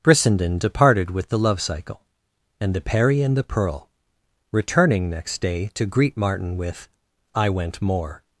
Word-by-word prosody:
Brissenden 105 - +5
departed 110 -2 +4
with 95 0 -5
the 115 - 0
"Love 110 -4 +1
cycle," 85 +1 -6 0.6
and 100 -2 -2
"The 95 - -3
Peri 125 +6 +2
and 135 -1 +1
the 135 - +1
Pearl," 100 -7 -4 0.6
returning 110 - +3
next 85 +1 -6
day 90 +2 -3
to 115 - -1
greet 130 +6 +1
Martin 95 -3 -3
with: 85 -1 -8 0.5
"I 105 -2 +2
went 90 -2 -5
more." 95 -6 -3
100 Hz, 155 wpm, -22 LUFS, 90-115 Hz, 0.6 s, Brissenden